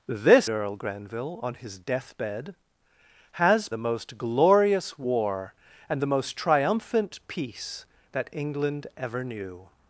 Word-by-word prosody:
"This," 110 -5 +7
Earl 105 -2 -3
Granville 115 - -7
on 125 0 -4
his 115 -6 -13
deathbed, 125 - -6 0.8
"has 205 +5 +4
the 115 - -5
most 115 0 -4
glorious 185 - +4
war 105 -7 -2 0.4
and 150 -3 -1
the 140 - 0
most 135 -2 -1
triumphant 205 +7 +1
peace - - -8 0.3
that - - -3
England 145 -1 -4
ever 125 0 -5
knew." 95 -7 -10
125 Hz, 120 wpm, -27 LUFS, 110-155 Hz, 0.8 s, This